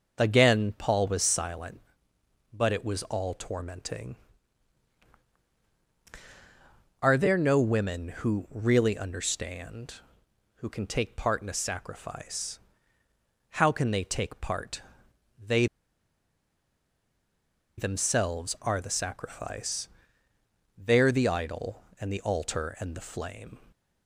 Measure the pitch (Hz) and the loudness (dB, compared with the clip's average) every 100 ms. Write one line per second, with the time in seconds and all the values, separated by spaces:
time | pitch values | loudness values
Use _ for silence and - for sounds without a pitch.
0 | _ - 113 113 127 107 104 - - 101 | _ 0 4 8 8 6 2 -2 0 2
1 | 98 95 - - 85 82 85 - _ _ | 2 2 0 0 -2 -8 -12 -16 _ _
2 | _ _ _ _ _ 107 113 101 110 98 | _ _ _ _ _ 0 2 2 -2 -4
3 | - 101 92 - - 92 87 90 - 110 | -4 -4 -4 -6 -8 -8 -8 -10 -10 -8
4 | 120 127 _ _ _ _ _ _ _ _ | -10 -14 _ _ _ _ _ _ _ _
5 | _ _ _ _ _ _ _ _ _ _ | _ _ _ _ _ _ _ _ _ _
6 | _ - - - - - - - _ _ | _ -20 -20 -20 -20 -20 -20 -20 _ _
7 | 131 135 190 190 143 139 113 113 98 87 | 4 4 4 4 4 4 4 2 0 -4
8 | 85 - 117 101 - 117 110 120 113 101 | -8 -2 0 0 -2 -2 4 6 4 0
9 | 95 92 - - 85 90 87 110 131 - | -6 -4 -4 -4 -6 -10 -12 -14 -16 -18
10 | - _ _ _ _ _ 110 - 98 - | -20 _ _ _ _ _ -8 -6 -4 -2
11 | 117 - 117 110 101 - - 92 - - | -2 -2 -2 -2 -4 -4 -4 -6 -10 -14
12 | - - - - - - _ _ _ _ | -12 -12 -10 -10 -10 -12 _ _ _ _
13 | _ _ _ _ _ - 160 151 127 101 | _ _ _ _ _ 2 2 4 0 0
14 | 90 - 98 - - 92 - - - - | -2 -2 -4 -6 -6 -6 -6 -14 -14 -20
15 | _ _ _ _ 101 117 120 _ _ _ | _ _ _ _ 2 4 4 _ _ _
16 | _ _ _ _ _ _ _ _ _ _ | _ _ _ _ _ _ _ _ _ _
17 | _ _ _ _ _ _ _ - 101 98 | _ _ _ _ _ _ _ -6 -4 -2
18 | - 127 90 85 90 - 117 101 87 - | 0 0 0 -2 -6 -6 -2 -2 -2 -4
19 | 90 - - - - - - - - - | -4 -8 -14 -10 -10 -8 -6 -8 -10 -18
20 | _ _ _ _ _ _ _ - 98 120 | _ _ _ _ _ _ _ -10 4 6
21 | 131 127 120 87 82 - 117 - - - | 6 4 2 0 -4 -6 -8 -10 -20 -10
22 | 101 98 104 90 78 82 80 - 87 82 | -6 -4 0 -2 -2 -4 -6 -6 -8 -8
23 | - - 85 104 107 120 - _ _ _ | -10 -10 -10 -12 -16 -18 -20 _ _ _